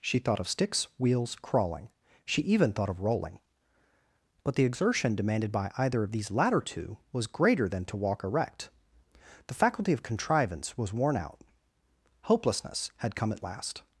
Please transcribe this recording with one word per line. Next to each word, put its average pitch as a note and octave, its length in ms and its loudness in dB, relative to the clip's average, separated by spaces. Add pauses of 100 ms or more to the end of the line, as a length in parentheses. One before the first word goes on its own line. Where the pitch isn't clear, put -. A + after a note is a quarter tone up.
She - 160 -2
thought A#2 220 0
of G#2+ 100 -6
sticks, - 380 -2 (100)
wheels, B2 440 2
crawling, F#2 480 0 (360)
she - 160 -2
even F3+ 320 4
thought G2+ 160 0
of F#2 120 -4
rolling. F#2 380 -2 (1040)
But C#3 120 -2
the C#3 80 4
exertion C3 520 2
demanded G#2+ 360 0
by G2 260 -2
either B2+ 240 2
of G#2 100 -2
these G#2+ 200 -6
latter E3+ 300 2
two - 360 -10 (160)
was A#2 140 -4
greater D#3+ 420 2
than F#2 160 -4
to - 120 -6
walk G2 260 -2
erect. A#2+ 460 -4 (760)
The - 80 -12
faculty G#3 400 2
of A#2+ 80 0
contrivance A2+ 760 0
was G#2 180 -4
worn C3 220 0
out. E2+ 260 -6 (840)
Hopelessness - 760 0
had A2 180 -4
come G#2+ 160 0
at G2+ 120 -6
last. - 400 -10 (160)